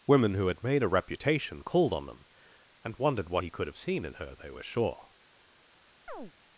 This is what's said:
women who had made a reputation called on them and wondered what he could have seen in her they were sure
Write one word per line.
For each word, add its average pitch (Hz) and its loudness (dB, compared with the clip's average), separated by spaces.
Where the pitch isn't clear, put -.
women 123 8
who 95 2
had 90 0
made 135 2
a 113 2
reputation 92 0
called 160 2
on 71 -4
them 60 -16
and 113 -8
wondered 117 0
what 90 0
he 90 -6
could 85 -6
have 73 -12
seen 175 -4
in 67 -10
her 69 -10
they 73 -16
were 60 -14
sure - -2